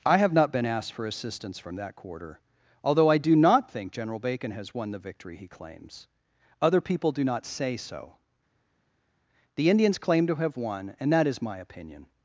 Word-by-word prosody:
I 180 - +6
have 200 -3 +3
not 155 -3 +5
been 125 -2 -1
asked 115 -2 -4
for 115 - -8
assistance 110 -3 -8
from 85 +1 -12
that 100 0 -10
quarter. 85 -4 -15 0.4
Although 155 +3 +5
I 155 0 +5
do 160 +2 +4
not 245 - +6
think 95 -2 -9
General 110 0 -7
Bacon 125 0 -5
has 100 -1 -12
won 115 -4 -6
the 100 -1 -9
victory 95 -2 -15
he 95 -1 -17
claims, 80 -2 -18 0.5
other 170 +4 +5
people 170 -3 -2
do 140 -1 -2
not 120 -3 -3
say 130 -3 -4
so. - - -12 1.4
The 155 +4 +2
Indians 210 -1 +4
claim 170 -1 +2
to 170 -2 -1
have 160 -4 -3
won, 100 -5 -7
and 145 +3 0
that 160 -2 +4
is 130 -6 -3
my 110 -5 -7
opinion. 85 -4 -18
120 Hz, 195 wpm, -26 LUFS, 100-160 Hz, 1.4 s, I